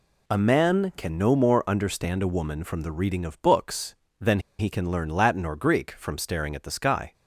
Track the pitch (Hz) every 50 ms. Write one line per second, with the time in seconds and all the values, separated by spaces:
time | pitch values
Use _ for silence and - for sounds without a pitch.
0 | _ _ _ _ _ _ 107 101 101 110 127 151 165 170 180 196 196 185 - -
1 | - 87 80 82 98 113 139 139 127 120 120 117 - - 101 101 101 98 - -
2 | - 85 90 95 98 92 87 87 78 76 76 76 87 - - 82 78 82 78 80
3 | 95 101 87 90 87 - - _ - 170 - - - - - - - - _ _
4 | _ _ _ _ 98 113 104 98 - _ _ - 110 98 - 107 90 87 90 87
5 | 82 78 78 90 107 120 - 92 87 80 76 73 - 151 170 - - - - -
6 | - - 76 - - - 90 80 73 76 73 - - - - - - 139 127 -
7 | 110 117 _ _ _